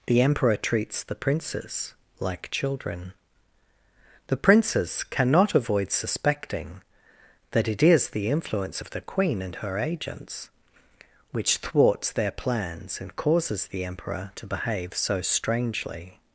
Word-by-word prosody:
The 120 0 +5
Emperor 130 -5 +4
treats 110 0 -1
the - - -7
Princes 145 +4 -3 0.3
like 90 -2 -5
children.... 95 -10 -4 1.1
The 135 - 0
Princes 205 - +5
cannot 155 +10 +4
avoid 100 -6 +2
suspecting 145 0 -1 0.7
that 115 0 +2
it 110 +4 -1
is 165 -4 +7
the 105 0 -2
influence 110 -11 -2
of - - -8
the - - -6
Queen 180 - -1
and 90 -2 -7
her 100 -2 -4
agents 160 +6 -5 0.8
which - - +3
thwarts - - +3
their - - -1
plans 100 -10 -4
and - - -11
causes 150 - +1
the 95 -1 -5
Emperor 95 +1 -7
to - - -10
behave 95 -5 -4
so 100 -2 0
strangely.... 110 -7 -1
115 Hz, 130 wpm, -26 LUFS, 95-145 Hz, 1.1 s, is